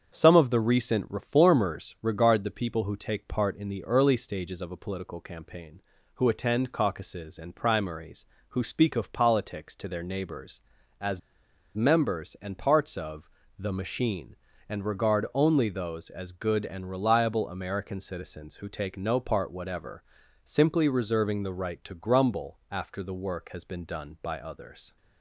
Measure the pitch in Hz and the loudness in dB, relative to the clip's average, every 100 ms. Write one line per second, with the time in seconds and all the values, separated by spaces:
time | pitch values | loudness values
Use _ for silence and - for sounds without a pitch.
0 | _ - 160 170 131 117 110 123 - 110 | _ 6 8 10 6 4 4 4 4 -2
1 | - 98 - 143 180 147 92 78 - - | 0 -6 2 6 8 8 4 -2 -12 -4
2 | 113 104 117 113 101 - 120 117 101 101 | -4 4 6 6 0 -4 -2 -2 -2 -4
3 | - 107 - - 101 90 101 98 - 123 | -4 -6 -4 0 0 -2 -6 -6 2 4
4 | 139 123 - 98 87 90 87 90 - 92 | 6 4 0 -6 -4 -6 -8 -8 -6 -6
5 | 92 87 - 85 82 87 80 73 _ _ | -6 -10 -10 -12 -12 -14 -14 -18 _ _
6 | _ - 127 110 120 120 131 - 104 - | _ 0 2 2 0 0 -2 0 -2 -2
7 | - 90 80 - 85 - 117 110 95 82 | -10 -10 -12 -12 -14 -4 0 0 0 -6
8 | 82 - - _ _ 127 120 - 160 117 | -12 -18 -20 _ _ -4 -4 2 2 2
9 | 107 - 120 110 - 80 - - 95 87 | -4 0 2 2 -2 -12 -14 -12 -6 -6
10 | 87 95 95 73 67 - _ _ _ _ | -4 -6 -6 -8 -12 -20 _ _ _ _
11 | 101 - _ _ _ _ _ 107 120 165 | -4 -4 _ _ _ _ _ 0 4 4
12 | 120 85 78 - 101 95 135 151 - 95 | 2 -2 -8 -12 -12 -4 2 2 2 -8
13 | 78 78 - _ _ - 98 95 98 - | -8 -10 -16 _ _ -8 -4 -4 -6 -2
14 | 123 95 60 107 _ _ - 104 101 98 | -2 -2 -8 -20 _ _ -8 -6 -4 0
15 | 110 107 107 135 156 151 110 92 87 82 | 2 2 0 2 4 4 2 -2 -6 -8
16 | - - 90 87 110 107 104 95 92 92 | -10 -12 -12 -4 0 0 -2 -8 -8 -2
17 | 107 117 117 110 101 92 92 101 - 98 | 2 4 4 0 -4 -6 -4 -4 -4 -10
18 | - 90 85 - 76 - 101 - 98 95 | -8 -10 -10 -14 -16 -12 -12 -6 -6 -4
19 | 101 123 - 107 92 90 90 90 80 - | -2 -2 0 -2 -2 -6 -6 -6 -8 -16
20 | _ _ _ _ - - 156 170 151 127 | _ _ _ _ -4 2 4 4 2 2
21 | 110 113 104 101 98 92 92 87 - 87 | 0 2 2 0 -4 -4 -6 -6 -12 -10
22 | 107 127 131 95 71 - _ 98 - - | 2 4 4 0 -8 -16 _ -8 -6 -8
23 | 92 92 95 87 - 90 - 87 85 78 | -8 -6 -4 -6 -8 -14 -10 -10 -6 -8
24 | 73 76 82 80 78 71 60 - - _ | -8 -8 -6 -6 -8 -12 -16 -16 -20 _
25 | _ _ | _ _